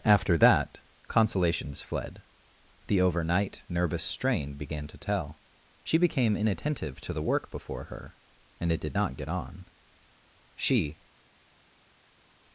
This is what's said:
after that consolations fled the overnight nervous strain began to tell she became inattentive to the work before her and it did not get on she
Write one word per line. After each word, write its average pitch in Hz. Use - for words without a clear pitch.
after 104
that 90
consolations 87
fled -
the 101
overnight 87
nervous 85
strain 80
began 73
to -
tell 87
she -
became 127
inattentive 98
to -
the 76
work 120
before 67
her -
and 85
it 82
did 73
not 82
get 71
on 85
she 85